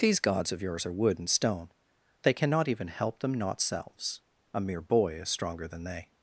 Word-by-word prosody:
These 215 -5 +6
gods 100 -2 +3
of - - -6
yours 85 -3 -2
are 90 - -6
wood 110 +2 +2
and 85 0 -4
stone. 90 -8 +3 0.5
They - - +6
cannot 155 +3 +2
even 110 -7 -2
help 110 +6 -4
them 135 -1 -1
not 100 -5 -2
selves. - - -1 0.3
A - - -2
mere 95 -3 -4
boy 85 -2 +3
is 80 - -6
stronger 85 -1 -2
than 85 0 -12
they. 90 -1 -9
95 Hz, 210 wpm, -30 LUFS, 85-115 Hz, 0.5 s, These